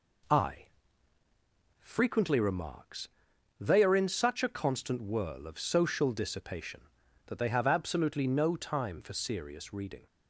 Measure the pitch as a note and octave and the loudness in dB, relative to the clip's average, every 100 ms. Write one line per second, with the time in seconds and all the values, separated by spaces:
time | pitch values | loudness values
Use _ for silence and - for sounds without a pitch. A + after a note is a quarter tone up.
0 | _ _ _ D3 D2 - - _ _ _ | _ _ _ 2 2 -6 -20 _ _ _
1 | _ _ _ _ _ _ _ _ - - | _ _ _ _ _ _ _ _ -6 0
2 | B3 - F3 C3+ G2+ F2+ D#2+ A#1+ - - | 2 2 4 4 2 0 -6 -12 -16 -14
3 | - _ _ _ _ _ G#2 F#3+ G3 F#3+ | -14 _ _ _ _ _ 4 6 6 4
4 | F#3+ - A#3+ A#3+ B3 - D3 C3 - B2 | 2 2 0 0 -4 0 0 0 -2 -4
5 | G2+ A2 F2 C2+ D#2 - - E3+ E3+ - | 0 -2 -2 -6 -10 -8 0 2 2 2
6 | C#3 G#2+ G#2 F2+ - E2+ - - - _ | 0 0 -4 -6 -8 -8 -8 -14 -20 _
7 | _ _ - - A#2+ A#2+ A#2+ E3+ - E3+ | _ _ -12 -4 0 2 2 0 0 0
8 | D#3 D3 C3 C3+ D#3+ E3+ - D3 A2+ F2 | 0 0 0 2 2 0 -4 -4 -4 -8
9 | - - - G2+ D2 D2 - G2+ G2 B1 | -10 -8 -4 -6 -6 -12 -10 -8 -8 -10
10 | - _ | -18 _